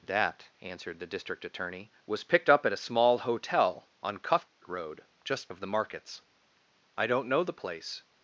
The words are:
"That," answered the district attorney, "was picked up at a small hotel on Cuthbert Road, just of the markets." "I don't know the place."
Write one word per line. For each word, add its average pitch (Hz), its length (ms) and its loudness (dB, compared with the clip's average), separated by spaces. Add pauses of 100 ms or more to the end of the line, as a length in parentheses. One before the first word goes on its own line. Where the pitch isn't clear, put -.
"That," 95 460 0 (120)
answered 90 380 -10
the 90 60 -8
district 87 400 -8
attorney, 92 460 -10 (160)
"was 104 160 -4
picked - 260 2
up 147 160 8
at 104 80 2
a - 140 -8
small 120 320 4
hotel 120 680 0 (140)
on 101 160 -6
Cuthbert - 500 -2
Road, 85 360 -8 (200)
just - 280 -6
of - 80 -12
the 98 80 -8
markets." 101 560 -4 (760)
"I 113 120 0
don't 123 200 0
know 143 140 2
the 170 100 -2
place." - 520 -10 (180)